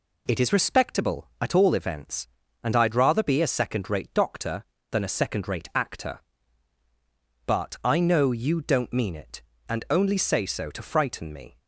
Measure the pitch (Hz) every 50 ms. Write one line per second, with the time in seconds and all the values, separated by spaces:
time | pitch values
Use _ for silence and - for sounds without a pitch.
0 | _ _ _ _ _ - 117 107 127 - 202 190 - - - 262 254 - - -
1 | 117 101 82 67 - _ _ _ - - - 180 202 185 120 92 - 92 80 76
2 | 69 - - - - _ _ _ _ _ _ _ - 117 110 120 117 110 107 120
3 | 127 143 160 202 214 - 131 143 165 - - - 113 - - 104 92 - 104 98
4 | 85 - _ 214 190 - - - - 87 80 98 - _ _ _ _ _ - 107
5 | 101 92 - - 143 - - 107 92 - 95 85 - - _ 127 120 - - -
6 | - 76 - - _ _ _ _ _ _ _ _ _ _ _ _ _ _ _ _
7 | _ _ _ _ _ _ _ _ _ - 113 92 85 - - - - 120 135 170
8 | 175 170 180 156 143 131 123 113 117 143 170 165 147 - 147 127 123 - - 127
9 | 120 98 82 76 - _ - - _ _ _ _ _ - 117 113 - - 147 180
10 | 202 190 202 190 - - 160 123 98 - - - 82 76 - - 101 - - 160
11 | 147 127 - - 82 78 76 71 62 - _ _ _